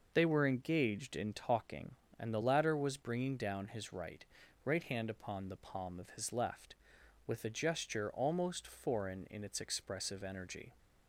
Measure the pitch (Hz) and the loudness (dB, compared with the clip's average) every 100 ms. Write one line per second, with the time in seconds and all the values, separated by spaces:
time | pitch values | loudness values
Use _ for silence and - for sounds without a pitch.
0 | _ - 165 151 139 123 139 160 120 101 | _ 4 6 6 6 4 2 4 4 2
1 | - - 104 98 - 117 - 73 - - | -2 -2 -2 -2 2 2 2 -10 -10 -14
2 | _ - 113 110 120 139 160 151 143 135 | _ -8 -2 2 4 6 4 2 0 -2
3 | - 120 131 131 104 98 101 113 101 92 | -2 0 0 0 -2 -2 -4 -6 -6 -6
4 | 80 76 - - - _ 127 165 - 117 | -8 -10 -18 -20 -20 _ 0 0 0 -2
5 | 113 107 - 98 95 95 - 98 92 90 | -2 -4 -6 -6 -6 -10 -8 -6 -6 -8
6 | 87 - 104 113 110 - - - - - | -10 -8 -4 0 0 -2 -16 -20 -20 -20
7 | - - - 117 113 110 156 160 - 110 | -20 -14 -4 -4 -2 0 0 0 -2 -2
8 | 104 - 135 175 180 175 - - - 113 | -2 0 0 2 0 -4 -12 -6 0 0
9 | 95 92 85 104 101 - - - - 95 | 0 -4 -8 -8 -6 -8 -4 -6 -4 -4
10 | - 95 95 95 90 - - - - _ | -4 -4 -6 -6 -8 -10 -12 -18 -20 _